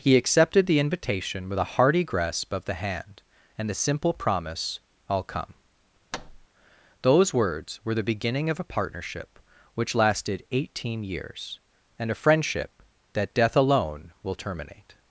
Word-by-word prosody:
He 135 -2 +7
accepted 165 +9 +6
the 165 -5 +4
invitation 100 - -2
with 100 0 -3
a 90 - -3
hearty 140 +8 +6
grasp 85 - -2
of - - -4
the - - -3
hand, - - -7 0.3
and 110 -1 -5
the 100 - -3
simple 150 - +1
promise 80 -1 -2 0.3
"I'll 95 -1 0
come." - - -8 1.5
Those 165 +10 +6
words 110 -8 -1
were 115 - -1
the 110 -1 -1
beginning 120 +8 -1
of 160 - -2
a 180 - -6
partnership - - -6 0.4
which 115 +1 -2
lasted 105 -3 +2
eighteen 120 -4 -3
years, 90 -5 -8 0.4
and 115 -1 -3
a 105 - -6
friendship 155 0 +2 0.3
that 100 -2 -2
death 115 0 +3
alone 100 - +2
will 95 -1 -5
terminate. 85 -7 -10
115 Hz, 145 wpm, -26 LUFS, 95-145 Hz, 1.5 s, He